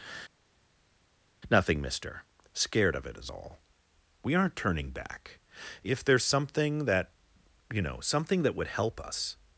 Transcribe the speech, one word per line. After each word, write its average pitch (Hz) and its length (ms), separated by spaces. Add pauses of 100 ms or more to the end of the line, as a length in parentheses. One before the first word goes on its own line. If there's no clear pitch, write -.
(1500)
"Nothing, 87 300
mister. - 440 (280)
Scared 98 420
of 67 120
it 58 100
is - 140
all." - 320 (640)
"We 101 100
aren't 92 220
turning 71 340
back. - 480 (460)
If 127 200
there's 127 200
something 147 640
that 92 260 (600)
you 104 100
know 64 180
something 160 420
that 117 140
would - 120
help - 320
us..." - 360 (220)